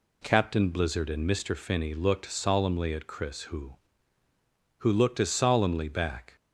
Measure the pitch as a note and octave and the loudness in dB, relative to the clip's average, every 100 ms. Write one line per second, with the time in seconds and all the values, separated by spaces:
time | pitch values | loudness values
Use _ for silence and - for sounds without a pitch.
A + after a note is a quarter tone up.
0 | _ _ - A2 - A2 F#2+ F2 E2+ - | _ _ 2 4 4 2 2 2 0 0
1 | D#2+ D2+ D#2+ G2 - E2 - F2+ D#2 D#2 | -4 -2 0 -2 -2 -8 -2 -2 -2 0
2 | F#2+ F#2+ - - G2+ G2 F#2+ F2 E2+ D#2 | 0 0 -4 -4 2 2 2 0 -2 -4
3 | - - D2+ - - D#2 C#2 C2 _ _ | -8 -8 -8 -8 -10 -10 -10 -16 _ _
4 | _ _ _ _ _ _ _ _ A2+ G#2 | _ _ _ _ _ _ _ _ 2 4
5 | A#2+ - G2+ - B2+ B2 F#2+ E2+ D#2 F2 | 2 2 -2 2 4 4 2 0 -4 -4
6 | E2 A#1+ - _ _ | -4 -6 -18 _ _